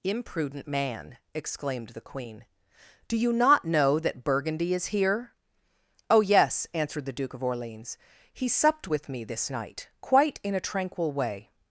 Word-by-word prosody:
"Imprudent 165 Hz, -, -4 dB
man!" 135 Hz, -4 st, -4 dB, 0.2 s
exclaimed 135 Hz, -6 st, -5 dB
the 115 Hz, -, -13 dB
queen. 120 Hz, -4 st, -12 dB, 0.6 s
"Do 230 Hz, -, 0 dB
you 235 Hz, +1 st, +2 dB
not 245 Hz, -, +6 dB
know 150 Hz, -2 st, +3 dB
that 125 Hz, -6 st, -3 dB
Burgundy 155 Hz, +6 st, 0 dB
is 180 Hz, +3 st, -2 dB
here?" 205 Hz, +5 st, 0 dB, 0.8 s
"Oh 220 Hz, -1 st, +8 dB
yes," 205 Hz, -1 st, +4 dB
answered 150 Hz, -2 st, -3 dB
the 135 Hz, -, -6 dB
Duke 130 Hz, +1 st, -6 dB
of 130 Hz, +1 st, -10 dB
Orleans. 120 Hz, -2 st, -5 dB, 0.3 s
"He 255 Hz, -, -4 dB
supped 310 Hz, +5 st, +3 dB
with 150 Hz, -2 st, -3 dB
me 125 Hz, -3 st, -6 dB
this 110 Hz, -, -3 dB
night, -, -, -8 dB
quite 275 Hz, +2 st, +4 dB
in 200 Hz, 0 st, -3 dB
a 190 Hz, -, -1 dB
tranquil 185 Hz, -5 st, -3 dB
way." 115 Hz, -7 st, -4 dB
155 Hz, 160 wpm, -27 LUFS, 130-200 Hz, 0.8 s, Oh